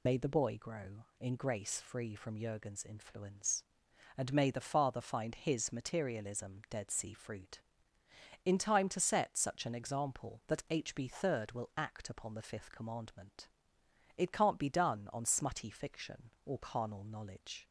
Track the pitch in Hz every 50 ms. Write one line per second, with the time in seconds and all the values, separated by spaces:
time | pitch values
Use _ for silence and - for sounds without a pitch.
0 | _ 127 127 127 - 139 143 160 135 110 113 110 - 113 113 107 98 95 101 107
1 | 117 _ _ _ 120 123 127 123 - 135 120 101 101 - - - - - - 127
2 | 120 113 104 101 - 117 110 107 113 113 110 107 - 104 101 98 - 117 110 107
3 | - - - 104 104 101 101 101 - - - - - _ _ _ _ _ _ -
4 | - - - - 131 123 139 147 139 135 120 127 - - - 156 143 131 - 120
5 | - - - 120 110 117 117 - - 165 139 113 - - - 117 - - - 170
6 | 151 127 117 110 101 101 104 - - 98 95 98 - _ - 107 101 - - -
7 | - 113 98 - - - 110 95 90 _ - - _ _ _ _ _ _ _ _
8 | _ _ - - - - - - _ 185 185 190 - 214 220 196 190 190 - 190
9 | - - 220 185 - - _ - - 113 - - - 117 117 120 117 - 139 139
10 | 143 139 - - - - 110 113 _ - 156 - - _ 160 160 - - - -
11 | 131 127 - - - 190 160 117 107 - 120 123 120 - _ - 151 - _ -
12 | - - 117 - - 110 107 110 - - - 107 - - - - 113 113 113 117
13 | 113 107 - - 95 101 _ - - _ _ _ _ _ _ _ _ _ _ _
14 | _ _ _ - 180 175 - - 214 202 - - 147 139 - 175 180 156 117 104
15 | 101 - - 117 117 - - - 151 131 - - - 107 - - - - - -
16 | - - 104 - - 113 _ _ _ - 139 117 - - - 123 113 107 104 98
17 | 101 110 110 107 110 98 95 - _ - - - - _